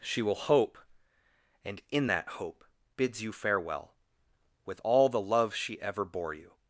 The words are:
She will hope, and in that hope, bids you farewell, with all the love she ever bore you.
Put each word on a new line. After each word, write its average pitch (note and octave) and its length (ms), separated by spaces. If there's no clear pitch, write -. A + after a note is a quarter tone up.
She - 200
will G#2 120
hope, - 440
and F#2 160
in C#3+ 160
that F#2 240
hope, - 340
bids A#2+ 260
you A2 120
farewell, F2 640
with - 180
all C3 260
the A#2+ 140
love A2 320
she - 260
ever G2+ 240
bore E2+ 300
you. E2 220